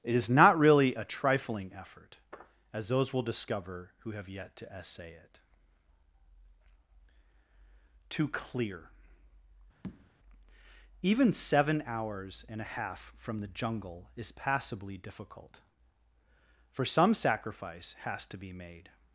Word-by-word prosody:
It 120 0 -1
is 120 -1 +1
not 170 +9 +9
really 145 -4 +7
a - - -7
trifling 125 -8 -1
effort, 95 - -18 0.6
as 110 +1 -5
those 130 +1 +1
will 130 - 0
discover 95 -6 -5
who 110 - -11
have 105 -3 -11
yet 95 -1 -13
to - - -15
essay 85 -2 -9
it. 80 -1 -23 2.7
To 155 - -1
"clear" 100 - -7 2.1
even 215 +3 +4
seven 150 0 +3
hours 105 -5 -7
and 110 -1 -11
a 110 - -10
half - - -8
from 110 -3 -8
the 105 - -8
jungle 95 -2 -8
is 115 -2 -7
passably 100 -8 -3
difficult. - - -18 1.1
For 65 - -4
some - - +5
sacrifice - - -2
has - - -7
to - - -13
be 95 -1 -15
made. 85 -2 -17
110 Hz, 120 wpm, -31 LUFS, 95-135 Hz, 2.7 s, not